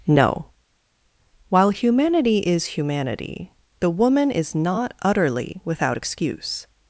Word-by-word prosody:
No. -, -, +4 dB, 1.0 s
While 190 Hz, 0 st, +6 dB
humanity 240 Hz, -, +3 dB
is 175 Hz, -3 st, 0 dB
humanity, 145 Hz, -, -5 dB, 0.3 s
the 180 Hz, -, +1 dB
woman 260 Hz, +10 st, +3 dB
is 160 Hz, -, -3 dB
not 185 Hz, +10 st, -1 dB
utterly 185 Hz, -, 0 dB
without 165 Hz, -1 st, -1 dB
excuse. -, -, -5 dB
185 Hz, 105 wpm, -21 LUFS, 165-235 Hz, 1.0 s, While